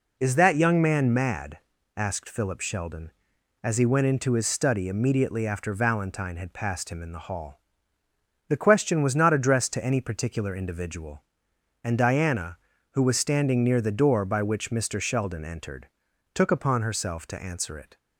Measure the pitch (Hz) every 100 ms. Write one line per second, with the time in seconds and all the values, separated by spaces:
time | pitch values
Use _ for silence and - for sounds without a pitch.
0 | _ _ 131 131 185 151 165 170 160 151
1 | 127 120 131 82 71 82 _ _ _ -
2 | 104 - - - 98 90 - 101 85 82
3 | 80 _ _ _ _ _ 117 110 120 135
4 | 135 135 135 120 110 - 147 104 92 101
5 | 127 135 127 113 110 104 - 98 117 110
6 | 95 - 92 85 90 - 104 92 - 85
7 | 82 82 - 90 76 71 _ _ _ _
8 | _ _ _ _ _ 151 208 208 - 165
9 | 139 135 165 151 127 131 - 123 127 131
10 | - 110 120 - 101 95 92 85 87 85
11 | 78 71 _ _ _ _ _ _ 117 117
12 | 123 135 160 117 85 85 _ _ _ 139
13 | 131 123 - 147 139 123 120 123 107 104
14 | 147 113 95 104 104 107 - 113 - 104
15 | - 120 98 85 78 82 - 65 - _
16 | _ _ _ - 190 170 139 123 110 107
17 | 95 85 - 95 92 87 - 76 67 _
18 | _